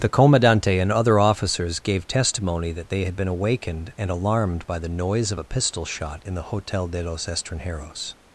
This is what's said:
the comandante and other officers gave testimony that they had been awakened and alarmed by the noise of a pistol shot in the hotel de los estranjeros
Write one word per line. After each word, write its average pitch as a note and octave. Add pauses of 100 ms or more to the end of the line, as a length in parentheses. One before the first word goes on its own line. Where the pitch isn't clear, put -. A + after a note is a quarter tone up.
the A2+
comandante A#2
and F#2+
other A2+
officers G2+
gave F#2+
testimony F2
that E2
they F#2+
had F2+
been F#2+
awakened F2+
and G2
alarmed F#2
by E2+
the E2
noise G2
of F#2+
a D#2+
pistol -
shot D2+
in F#2
the E2+
hotel F#2+
de F2
los E2
estranjeros E2 (180)